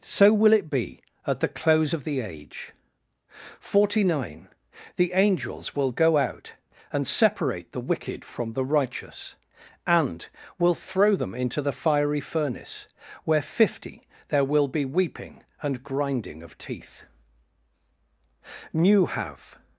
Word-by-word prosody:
So 200 +1 +5
will 215 0 +6
it 200 -8 +3
be 135 -6 -3 0.3
at - - 0
the - - +1
close 155 -1 +2
of 155 -6 -3
the 140 -4 -1
age. 80 -9 -10 0.9
Forty 205 0 +2
nine 150 -7 -3 0.5
The 180 0 +2
angels 190 -3 0
will 135 -2 +1
go 160 +3 +4
out 140 - -2 0.4
and - - 0
separate - - +1
the - - -4
wicked - - -4
from 115 -2 -6
the 130 - -1
righteous, 140 -1 -3 0.5
and' 155 - +2 0.3
will 175 0 +4
throw 195 +3 +2
them 95 - -4
into 125 +3 -2
the 140 0 -1
fiery 145 -2 +1
furnace,' 150 -4 -4 0.4
where 155 -1 +3
fifty 225 +9 -1 0.2
there 140 -2 +3
will 145 0 +2
be 145 0 -1
weeping 175 +6 -3 0.2
and 140 -3 -3
grinding 135 - -3
of 85 - -15
teeth. - - -9 1.7
New 185 +3 +5
Have - - -7
150 Hz, 135 wpm, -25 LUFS, 135-180 Hz, 1.7 s, will